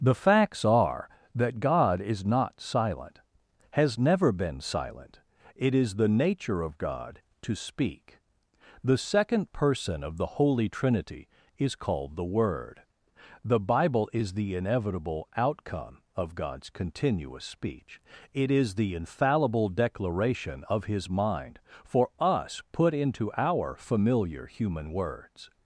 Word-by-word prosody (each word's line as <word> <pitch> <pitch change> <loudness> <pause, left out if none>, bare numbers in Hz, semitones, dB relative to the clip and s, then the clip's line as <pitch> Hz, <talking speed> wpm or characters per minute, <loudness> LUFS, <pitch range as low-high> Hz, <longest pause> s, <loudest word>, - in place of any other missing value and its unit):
The 130 0 +6
facts 205 - +5
are 110 - +4 0.3
that 120 -1 0
God 105 - +4
is 100 -1 -4
not 125 +5 +1
silent, - - -2 0.5
has 145 -6 +3
never 175 +8 +5
been 85 -7 -4
silent. - - -6 0.4
It 130 +1 +1
is 125 -6 +3
the 110 +2 +3
nature 110 - +1
of 80 -2 -8
God - - -6 0.2
to - - -2
speak. - - -5 0.7
The 130 +2 +5
second 205 - +1
Person 130 - 0
of 75 +3 -8
the - - -3
Holy 130 -7 +4
Trinity 120 -7 -1 0.3
is - - 0
called 70 +2 -4
the 90 - -4
Word. 95 - -1 0.6
The 120 +1 +4
Bible 120 - +2
is 115 -5 -2
the 100 -2 -3
inevitable 90 -6 -2
outcome - - -3 0.2
of 85 -3 -4
God's - - -8
continuous 85 - -3
speech. - - -10 0.3
It 135 -1 0
is 135 -6 +3
the 100 -4 -1
infallible 120 - +2
declaration 95 - -1
of 105 0 -1
His 100 -4 -4
mind 95 -7 -2 0.3
for - - +3
us - - +1
put 165 -1 +3
into 130 -7 -1
our - - 0
familiar 110 - 0
human 80 -8 -5
words. 95 -4 -7
110 Hz, 135 wpm, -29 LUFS, 90-130 Hz, 0.7 s, The